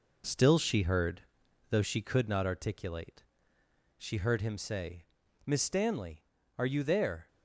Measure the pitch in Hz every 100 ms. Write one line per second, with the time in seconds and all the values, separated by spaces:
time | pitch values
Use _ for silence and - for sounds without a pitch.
0 | _ _ - - 165 165 - 110 87 92
1 | 85 87 - _ _ _ _ 110 101 113
2 | - 127 110 101 95 90 113 - 92 85
3 | - - _ _ _ _ _ _ _ _
4 | - 110 107 117 110 104 - 104 85 85
5 | _ _ _ _ - 143 - 185 220 170
6 | 87 78 _ _ _ - 127 143 143 196
7 | 143 82 - _